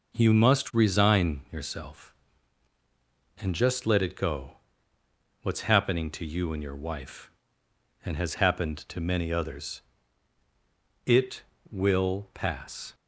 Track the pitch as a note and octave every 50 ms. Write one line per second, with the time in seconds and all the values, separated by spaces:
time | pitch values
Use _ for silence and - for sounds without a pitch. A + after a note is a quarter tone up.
0 | _ _ - - A#2 A2+ A2 G#2+ A2 B2 C#3 - - - - A2+ A2 G2+ F#2 G2+
1 | G2+ G#2 G#2+ G2 F2+ E2 D#2 C#2+ - _ - D#2 D2 - - E2 D2+ C#2+ D2 -
2 | - - _ _ _ _ _ _ _ _ _ _ _ _ _ _ _ _ _ _
3 | _ _ _ _ _ _ _ - G2+ F#2+ F2+ E2+ A#2+ B2+ B2 - - A2 G#2+ G2+
4 | F#2+ E2+ - - G2 E2+ D2+ C#2 C#2 C#2 - _ _ _ _ _ _ _ _ _
5 | _ _ _ _ _ _ _ _ _ G2 F#2 - - - A2 G2+ - - F2 E2+
6 | D#2+ D#2+ - - F2 D#2 D2+ F2+ F2+ E2 D#2+ D2+ D2 C#2 C#2+ C#2+ D2 E2 D#2+ C#2+
7 | C2 - - - - _ _ _ _ _ _ _ _ _ _ _ _ _ _ _
8 | _ F#2 D#2+ D2 F2 D#2+ - - G2+ F#2 E2+ - E2+ D#2 D#2 D2+ - - - F2+
9 | E2 F2 F2+ F2 E2+ E2 E2+ E2+ D#2 C#2+ C2+ C#2+ - - - - _ _ _ _
10 | _ _ _ _ _ _ _ _ _ _ _ _ _ _ _ _ _ _ _ _
11 | _ - A#2+ B2+ B2+ - - - _ _ _ _ _ - - F#2+ F#2+ G2 F#2+ F#2
12 | F#2+ F#2 F#2 G2+ G#2 _ _ - - F2 D2+ C#2 C#2 - - - - - _ _
13 | _